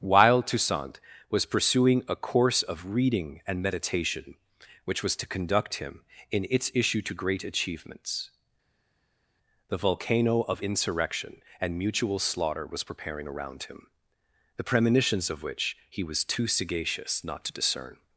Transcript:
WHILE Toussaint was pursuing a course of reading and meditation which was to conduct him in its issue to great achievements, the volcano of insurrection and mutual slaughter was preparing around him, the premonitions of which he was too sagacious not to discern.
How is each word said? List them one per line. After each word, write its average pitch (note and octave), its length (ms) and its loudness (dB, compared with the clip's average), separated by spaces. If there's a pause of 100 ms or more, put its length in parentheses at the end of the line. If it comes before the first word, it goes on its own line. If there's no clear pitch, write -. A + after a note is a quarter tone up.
WHILE G#2 400 10
Toussaint D#2+ 580 -2 (300)
was G#2 160 2
pursuing B2+ 600 4
a F#2 80 -2
course - 480 2
of F2 260 -8
reading G2+ 560 0
and F#2 160 -2
meditation F2+ 720 -2 (500)
which - 200 -4
was F#2+ 120 -2
to - 120 -8
conduct F#2+ 480 0
him - 260 -10 (300)
in F#2+ 180 -2
its B2 240 0
issue A#2 300 0
to - 100 -8
great F#2 300 -2
achievements, - 880 -8 (1400)
the F#2+ 80 -2
volcano A2+ 640 2
of G2 220 -2
insurrection F#2+ 800 -4 (180)
and F2 200 -2
mutual G2 400 0
slaughter D#2 460 -2
was - 180 -8
preparing D2 420 -8
around C#2+ 380 -8
him, - 240 -18 (680)
the - 80 -8
premonitions A#2 680 4
of D2 100 -8
which - 340 -6 (140)
he G2 140 -6
was D#2 200 -4
too - 220 -2
sagacious - 800 -4
not E2 200 -6
to - 80 -6
discern. - 460 -4 (180)